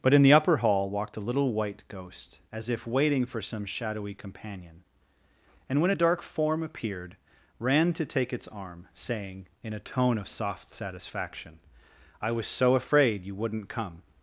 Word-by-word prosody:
But 130 - +5
in 145 -1 +9
the 140 +1 +10
upper 155 +2 +7
hall 100 -5 +2
walked 105 +3 -4
a 105 - -6
little 130 +1 +1
white 105 -2 -3
ghost 95 -3 -12
as 110 +1 -6
if 120 -1 -3
waiting 135 +1 +3
for 120 -2 -6
some 105 0 -5
shadowy 105 0 -4
companion, 95 -4 -13 0.9
and 140 +3 +2
when 180 +3 +4
a - - +4
dark 170 -1 +3
form 155 +1 -1
appeared 100 - -7 0.4
ran 150 +9 +4
to 160 -1 -2
take 130 -3 -1
its 125 - -4
arm, 95 -4 -12
saying, 95 0 -6 0.2
in 110 -2 -7
a 105 - -7
tone 125 +1 +1
of 100 -3 -6
soft 100 -4 -5
satisfaction, 80 0 -8 0.6
"I 110 - -1
was 115 -2 -2
so 130 0 +4
afraid 125 -9 +3
you 100 0 -8
wouldn't 110 -1 -4
come!" 95 -8 -7
110 Hz, 175 wpm, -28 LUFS, 100-130 Hz, 0.9 s, the